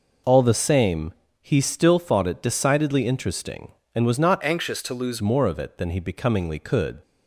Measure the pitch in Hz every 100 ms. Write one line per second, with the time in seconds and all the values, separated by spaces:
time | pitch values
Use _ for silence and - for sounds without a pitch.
0 | _ _ 123 131 120 110 - 143 107 80
1 | 80 _ _ _ - 143 135 - 165 175
2 | - 107 90 85 120 - 139 147 151 139
3 | 117 127 101 - - - - _ _ 113
4 | 117 120 170 190 147 170 - 110 - 123
5 | 123 117 104 131 113 76 69 - 87 92
6 | 87 - 120 104 85 78 - 127 71 60
7 | _ _